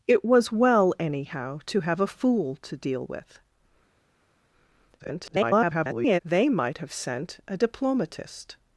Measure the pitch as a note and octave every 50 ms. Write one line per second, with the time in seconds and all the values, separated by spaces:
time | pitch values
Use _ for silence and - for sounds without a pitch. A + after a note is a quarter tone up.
0 | _ - A#3+ - - A3 B3+ B3 A#3 - A3+ G#3+ B3 B3+ A#3+ G#3+ F#3+ F3+ E3 -
1 | E3 D#3 D3 C#3 C#3 - - C#3 B2 C3 C#3 D3+ - - - G3+ D3+ F3 E3+ F3
2 | G3 G3 - _ - B3+ B3 A3 E3 C3 C3+ - - - - C3+ - C#3 C3 B2
3 | C3 - - - - _ - - _ _ _ _ _ _ _ _ _ _ _ _
4 | _ _ _ _ _ _ _ _ _ _ _ _ _ _ _ _ _ _ _ _
5 | - - C#3 F3 - - - F#3 A3 - - G#3+ G#3 E3+ D3+ E3 D#3+ - A2+ A2+
6 | A#2+ - F#3+ F3 _ D#3+ E3+ F3+ A#3+ D4+ B3+ E3+ B2 A#2+ C#3+ - E3 - - -
7 | - C#3 B2 B2 D#3 - - - _ - G3 F3+ A#3+ A3+ - - C4+ C4 C4+ B3
8 | F3 - - - - - - - - - - _ _ _ _